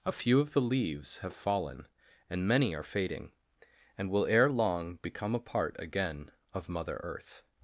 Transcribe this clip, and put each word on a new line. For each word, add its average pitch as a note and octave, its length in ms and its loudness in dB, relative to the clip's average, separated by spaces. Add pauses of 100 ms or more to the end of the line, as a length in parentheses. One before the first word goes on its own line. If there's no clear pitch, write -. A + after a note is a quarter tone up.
A F#2+ 80 0
few A#2+ 280 6
of D3 140 0
the C#3 80 4
leaves A2 580 0
have F#2+ 140 -6
fallen, D#2 540 -2 (420)
and F2+ 180 0
many A#2+ 260 4
are D2+ 100 -6
fading, F2+ 480 -4 (680)
and G2 120 -4
will G2 160 2
ere A2+ 240 6
long F2+ 520 0
become G#2+ 340 -4
a A#2+ 40 -2
part F#2+ 380 -2
again D#2+ 540 -4 (220)
of F#2 160 -4
mother E2+ 320 -4
earth. - 420 -10 (200)